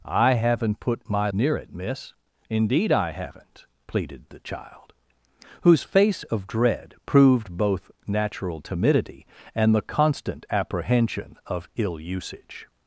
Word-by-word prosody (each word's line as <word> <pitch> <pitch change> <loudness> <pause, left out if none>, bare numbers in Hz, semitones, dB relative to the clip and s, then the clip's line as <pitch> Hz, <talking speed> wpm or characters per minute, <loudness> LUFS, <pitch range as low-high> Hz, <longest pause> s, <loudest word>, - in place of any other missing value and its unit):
'I 130 - +3
haven't 115 -2 0
put 120 -2 -4
my 105 0 0
near 140 +10 +1
it, - - -14
miss; 90 +1 -7 0.4
indeed 115 - +1
I 85 -4 +2
haven't,' - - -12 0.2
pleaded - - -5
the - - -17
child, - - -12 0.7
whose 170 -3 +7
face 200 -1 +3
of 105 -4 -4
dread 115 +3 0
proved 125 -10 +5
both 100 -3 -1 0.2
natural 100 -6 -3
timidity - - 0 0.3
and 110 0 +4
the 110 - +3
constant 150 +3 -1
apprehension 120 -2 -1
of 90 0 -6
ill 100 -8 -2
usage. 90 +3 -9
110 Hz, 130 wpm, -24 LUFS, 95-125 Hz, 0.7 s, whose